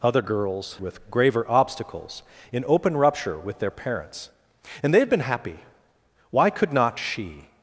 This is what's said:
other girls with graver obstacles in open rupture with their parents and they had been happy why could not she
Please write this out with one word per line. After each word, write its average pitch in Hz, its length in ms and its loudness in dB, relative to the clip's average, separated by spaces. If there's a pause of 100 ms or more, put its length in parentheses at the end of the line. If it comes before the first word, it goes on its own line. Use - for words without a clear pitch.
other 123 180 4
girls 98 580 -4
with - 300 -12
graver 120 380 2
obstacles 117 720 -2 (300)
in 123 160 -4
open 170 280 2
rupture 143 420 2
with 95 220 -10
their 101 100 -2
parents - 600 -8 (520)
and 147 120 2
they 208 60 8
had 269 100 0
been 220 100 2
happy 120 420 -4 (720)
why 151 180 4
could 202 220 -2
not 120 280 2
she 80 500 -10 (140)